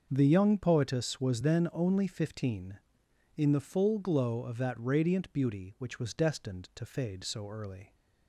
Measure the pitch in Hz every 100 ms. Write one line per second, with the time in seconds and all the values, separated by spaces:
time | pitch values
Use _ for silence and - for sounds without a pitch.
0 | _ 135 139 170 202 208 175 160 135 127
1 | - - 131 117 135 165 170 156 180 190
2 | 190 - 156 - 131 101 92 95 _ _
3 | _ _ _ - 147 143 - 190 202 220
4 | 190 147 120 117 123 117 127 117 120 147
5 | 160 185 - 143 127 104 92 - 123 -
6 | 117 - 160 - 107 90 90 - 120 -
7 | 120 92 - 113 104 107 101 95 98 _
8 | _ _